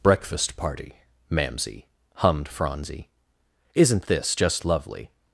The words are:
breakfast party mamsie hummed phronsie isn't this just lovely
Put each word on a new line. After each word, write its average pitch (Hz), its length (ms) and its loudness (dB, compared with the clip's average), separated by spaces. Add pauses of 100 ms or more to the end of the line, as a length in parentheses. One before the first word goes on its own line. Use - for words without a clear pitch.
breakfast - 540 2
party - 380 -8 (340)
mamsie 62 580 -4 (280)
hummed 78 320 2
phronsie 73 600 -8 (680)
isn't 123 320 4
this - 280 0
just - 300 0
lovely 52 480 -2 (220)